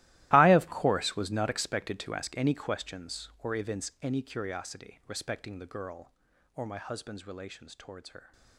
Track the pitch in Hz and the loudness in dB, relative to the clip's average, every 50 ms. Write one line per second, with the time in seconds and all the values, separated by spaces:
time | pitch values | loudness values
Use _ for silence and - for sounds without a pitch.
0 | _ _ - - - _ - 143 151 180 185 160 - - - - - 139 101 85 | _ _ -20 -20 2 _ 10 10 12 12 10 8 8 2 -8 2 4 4 4 4
1 | - - - - 101 92 104 110 107 - - - - - - 104 - - 101 95 | 0 -2 -2 -2 -4 -2 0 0 0 0 0 -4 -4 -2 -4 -4 -4 -4 -8 -8
2 | - - 104 - - - - - 131 143 139 - - - 107 - - - - 92 | -6 -6 -6 -6 -6 -6 -4 0 2 2 2 0 -2 -4 -4 -4 -6 -12 -12 -14
3 | 87 85 - - - - - _ - 117 113 110 104 110 107 98 98 - _ _ | -12 -12 -12 -12 -12 -16 -18 _ -6 -4 -4 -2 -2 -4 -4 -4 -6 -8 _ _
4 | - 131 131 135 131 - - 120 104 95 90 90 - - - 95 - - - _ | -4 -2 -2 -2 -4 -4 -8 -6 -6 -4 -6 -8 -8 -10 -14 -14 -16 -20 -20 _
5 | _ - 104 - - - 110 - - 104 101 90 90 - - 104 95 92 85 85 | _ -10 -10 -8 -6 -6 -8 -8 -8 -12 -12 -12 -12 -10 -10 -8 -8 -8 -10 -12
6 | 85 - _ _ _ _ _ _ _ _ _ - 120 110 101 98 - - 120 113 | -16 -20 _ _ _ _ _ _ _ _ _ -10 -8 -8 -8 -10 -8 -10 -10 -10
7 | - 117 107 95 90 98 92 92 95 98 - - - - - - - - 95 90 | -10 -12 -12 -12 -12 -12 -12 -10 -12 -12 -14 -16 -18 -20 -20 -18 -16 -16 -16 -16
8 | - - - - - - - - - - _ | -16 -18 -20 -20 -20 -20 -20 -20 -20 -20 _